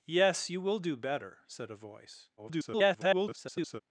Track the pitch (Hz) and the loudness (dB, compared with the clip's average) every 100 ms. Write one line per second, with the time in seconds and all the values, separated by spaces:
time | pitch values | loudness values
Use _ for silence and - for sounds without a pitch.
0 | - 170 190 175 - 180 190 214 175 131 | 0 6 6 4 -4 -4 -2 -2 -2 -4
1 | 131 139 95 - _ - 110 104 107 107 | -4 -4 -6 -18 _ -12 -12 -12 -14 -18
2 | 98 - - _ 107 156 - 226 196 180 | -20 -20 -20 _ -6 -6 -2 4 4 4
3 | 180 190 208 - - - 160 110 _ | 2 2 0 -4 -8 -6 -4 -8 _